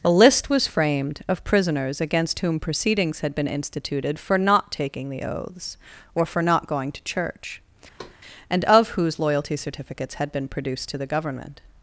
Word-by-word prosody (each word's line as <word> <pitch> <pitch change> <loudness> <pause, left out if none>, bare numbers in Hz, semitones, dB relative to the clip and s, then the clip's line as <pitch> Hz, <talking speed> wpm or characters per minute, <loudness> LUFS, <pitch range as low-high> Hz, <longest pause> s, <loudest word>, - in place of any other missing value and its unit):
A - - +4
list 230 +12 +8
was 275 -3 +4
framed 145 -2 -1
of 185 -2 -1
prisoners 150 -8 +1
against 165 0 0
whom 165 -4 -1
proceedings 165 +1 0
had 145 -2 -4
been 150 -1 -1
instituted 145 0 -4
for 190 +3 +1
not 200 +1 +4
taking 140 -2 -5
the 130 - -8
oaths, 180 -1 -8 0.4
or 165 0 +2
for 170 - -2
not 170 -1 +3
going 140 -2 -3
to - - -13
church, - - -5 0.9
and 180 0 +1
of 220 +1 +7
whose 165 -4 -1
loyalty 150 0 0
certificates 140 -2 -8
had 145 0 -4
been 140 -1 -4
produced 135 -1 -6
to 145 - -6
the 140 - -5
government. 150 -1 -5
155 Hz, 170 wpm, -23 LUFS, 145-175 Hz, 0.9 s, list